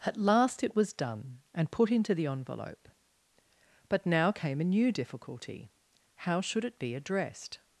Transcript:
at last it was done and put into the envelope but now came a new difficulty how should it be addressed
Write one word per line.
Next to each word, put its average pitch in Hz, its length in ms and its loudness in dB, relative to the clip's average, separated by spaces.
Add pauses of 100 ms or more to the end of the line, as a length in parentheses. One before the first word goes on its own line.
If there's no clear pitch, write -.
at 196 120 -2
last 220 460 4
it - 120 -2
was 214 180 2
done 123 460 -6 (140)
and 160 180 0
put 226 200 2
into 220 220 2
the 160 140 0
envelope 127 640 -6 (960)
but 190 180 -2
now 170 260 4
came 143 280 -2
a 165 60 0
new 214 260 4
difficulty 123 800 -8 (440)
how 175 260 -2
should 220 240 -2
it 247 140 -8
be 120 160 -4
addressed 143 640 -6 (200)